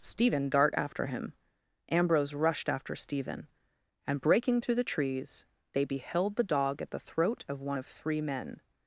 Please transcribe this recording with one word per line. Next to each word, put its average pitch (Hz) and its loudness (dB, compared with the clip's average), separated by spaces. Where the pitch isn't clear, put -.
Stephen 147 2
dart 143 4
after - -2
him, 135 -6
Ambrose 160 2
rushed 156 0
after - -4
Stephen, - -6
and 139 0
breaking 240 4
through 233 0
the 240 2
trees, 135 -4
they 143 2
beheld 175 -2
the 247 2
dog 139 0
at - -6
the 143 -6
throat - -2
of 139 -6
one 139 -2
of 131 -4
three 156 -4
men. 131 -6